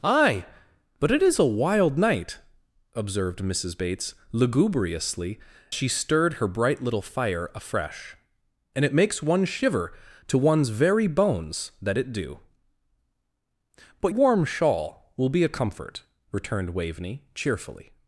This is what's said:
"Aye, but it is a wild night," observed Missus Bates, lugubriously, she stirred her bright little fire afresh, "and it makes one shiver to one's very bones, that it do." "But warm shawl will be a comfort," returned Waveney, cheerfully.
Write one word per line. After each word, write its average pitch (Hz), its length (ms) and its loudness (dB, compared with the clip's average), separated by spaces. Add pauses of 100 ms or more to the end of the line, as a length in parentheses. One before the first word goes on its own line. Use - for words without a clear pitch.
"Aye, 220 420 2 (540)
but 143 120 2
it 302 100 4
is 370 160 4
a 180 80 6
wild 143 540 2
night," 175 400 0 (560)
observed 95 480 -2
Missus 90 320 -4
Bates, 92 400 -6 (160)
lugubriously, 117 1080 0 (320)
she - 160 -4
stirred 156 480 0
her 113 120 -2
bright 113 340 0
little 117 220 -2
fire 92 500 -4
afresh, - 640 -8 (580)
"and 131 80 0
it 139 120 0
makes 196 260 2
one 175 240 2
shiver 156 480 -2 (360)
to 135 100 2
one's 147 300 4
very 180 400 2
bones, 139 640 0 (100)
that 101 160 0
it 131 140 -4
do." 76 260 -8 (1600)
"But 190 120 0
warm 226 360 4
shawl 107 720 -2
will 131 140 2
be 170 140 2
a 156 100 -2
comfort," - 480 -6 (300)
returned 95 420 -4
Waveney, 90 500 -6 (120)
cheerfully. - 560 -6 (160)